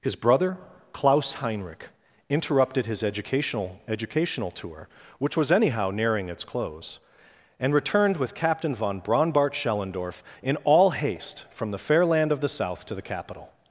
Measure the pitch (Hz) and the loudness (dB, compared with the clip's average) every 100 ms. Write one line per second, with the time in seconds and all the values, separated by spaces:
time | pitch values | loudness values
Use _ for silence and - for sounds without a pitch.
0 | 131 90 113 135 185 185 - - _ - | -4 2 4 4 2 -4 -16 -20 _ 2
1 | 139 143 - - 123 107 92 80 - _ | 4 4 0 -6 -6 -4 -8 -12 -18 _
2 | _ _ _ 139 - 135 131 135 113 107 | _ _ _ -2 2 2 4 2 -2 -2
3 | 104 101 - 135 147 117 92 90 - 107 | -2 -4 -4 -2 -2 -4 -6 -10 -8 -6
4 | 110 156 165 - 95 - 87 78 80 - | -2 -2 -2 -4 -6 -8 -14 -14 -18 -20
5 | - - 143 - 135 185 202 113 98 101 | -20 -4 -2 0 4 4 4 2 -2 0
6 | 113 107 92 87 - 123 98 78 - - | 0 0 -4 -8 -8 -6 -6 -8 -14 -16
7 | _ _ - _ _ _ 127 147 139 208 | _ _ -20 _ _ _ 2 2 2 2
8 | 208 170 127 - 165 156 160 110 104 98 | 2 2 -2 0 -2 0 -2 -2 -2 -2
9 | 101 120 160 147 143 - 120 104 95 92 | 0 2 4 2 2 0 -2 -2 -2 -6
10 | 90 - - - 131 143 - 156 190 131 | -8 -10 -20 -6 -4 0 4 6 6 2
11 | 139 85 - - - - 110 98 - 156 | -4 -4 -10 -14 -18 -8 -6 -6 2 2
12 | 175 160 151 147 143 - 92 90 - 95 | 4 2 2 0 -2 -4 -6 -6 -8 -10
13 | - 92 - - - _ _ | -6 -8 -8 -14 -16 _ _